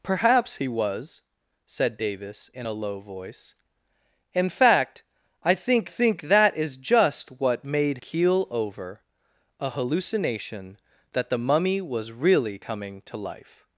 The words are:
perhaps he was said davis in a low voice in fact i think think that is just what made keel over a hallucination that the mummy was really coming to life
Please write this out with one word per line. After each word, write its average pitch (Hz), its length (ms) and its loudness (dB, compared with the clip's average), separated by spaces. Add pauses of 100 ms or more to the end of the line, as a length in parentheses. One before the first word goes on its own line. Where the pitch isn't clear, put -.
perhaps 226 520 2
he 139 120 -2
was 110 540 -2 (420)
said 120 320 -2
davis 104 600 -6
in 123 120 -8
a 113 60 -4
low 104 300 -6
voice 98 540 -12 (800)
in 180 160 2
fact 180 540 4 (400)
i 180 120 4
think 233 340 0
think 226 360 0
that 202 340 4
is 151 220 -2
just 170 540 2 (100)
what 127 240 0
made 147 320 0
keel 180 540 0
over 104 520 -6 (580)
a 135 100 -2
hallucination 123 1080 -2 (360)
that 127 160 -2
the 120 80 0
mummy 170 420 2
was 117 320 -6
really 120 460 2
coming 101 420 -8
to - 160 -12
life - 500 -12 (120)